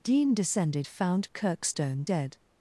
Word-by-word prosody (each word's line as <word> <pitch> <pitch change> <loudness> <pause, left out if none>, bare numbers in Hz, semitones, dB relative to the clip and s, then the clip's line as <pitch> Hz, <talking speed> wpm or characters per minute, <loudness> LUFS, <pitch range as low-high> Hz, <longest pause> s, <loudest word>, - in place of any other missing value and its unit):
Dean 275 +2 +4
descended 165 - +1
found 190 +3 -1
Kirkstone 150 -7 -1
dead. 145 -6 -2
180 Hz, 115 wpm, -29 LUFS, 145-205 Hz, -, Dean